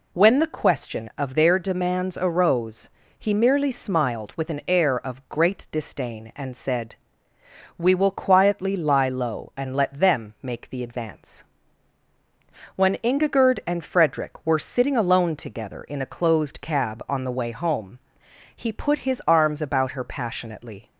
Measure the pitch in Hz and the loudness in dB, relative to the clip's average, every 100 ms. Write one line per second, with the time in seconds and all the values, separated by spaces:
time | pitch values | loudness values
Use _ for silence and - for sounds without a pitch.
0 | _ 175 208 262 320 - 202 151 - 113 | _ 4 6 6 2 2 2 2 -4 -8
1 | 113 - 139 135 160 185 190 180 180 185 | -8 -6 -2 4 4 4 0 -2 -2 -2
2 | 185 - 175 165 175 127 113 - - _ | -2 -2 -2 2 2 2 -2 -10 -14 _
3 | _ _ 220 208 233 285 277 247 - 170 | _ _ -2 2 4 4 0 -2 0 2
4 | 135 117 107 - 160 147 - 180 151 127 | 0 -2 -8 -6 -4 -4 0 2 2 0
5 | - 123 _ 151 170 196 - 156 - - | -4 -10 _ 0 0 -2 -6 -4 -4 -6
6 | 123 110 110 - 131 123 - 123 113 - | -6 -8 -14 -10 -8 -4 -2 -2 -4 -14
7 | _ _ _ _ _ - - - 175 185 | _ _ _ _ _ -20 -20 0 2 4
8 | 190 - - 185 202 202 185 196 151 139 | 2 0 4 6 6 2 -4 -2 2 2
9 | 131 127 123 95 - - 135 135 139 139 | 2 0 -4 -4 -10 -8 -4 -2 -2 2
10 | 185 131 107 _ 127 120 - 127 120 120 | 2 2 -4 _ -8 -8 -8 -8 -6 -6
11 | 110 - - - - _ _ _ _ _ | -8 -12 -10 -10 -10 _ _ _ _ _
12 | _ _ _ _ _ - - - 190 196 | _ _ _ _ _ -20 -18 0 0 2
13 | 233 277 302 277 254 247 - 175 - 180 | 0 0 2 4 4 2 -2 -6 0 4
14 | 151 - 92 - - 160 - - 254 269 | 4 2 -8 -6 0 2 2 2 2 2
15 | 180 185 175 156 135 110 104 71 - 143 | 4 4 2 -2 -6 -6 -8 -10 -10 -8
16 | 135 - 165 160 151 - - 147 117 110 | -8 -2 2 2 0 -6 -4 -2 -2 -6
17 | - 135 131 123 120 117 170 131 95 117 | -6 -4 -2 -4 -4 -2 -2 -2 -6 -18
18 | _ _ _ - - - 233 214 - 294 | _ _ _ -20 -20 -8 -8 -4 -2 0
19 | 262 254 - 165 156 147 147 135 131 139 | 0 -2 2 2 2 -2 -2 0 -2 -4
20 | 123 - 120 - 113 107 120 101 _ | -8 -6 -6 -6 -10 -12 -14 -14 _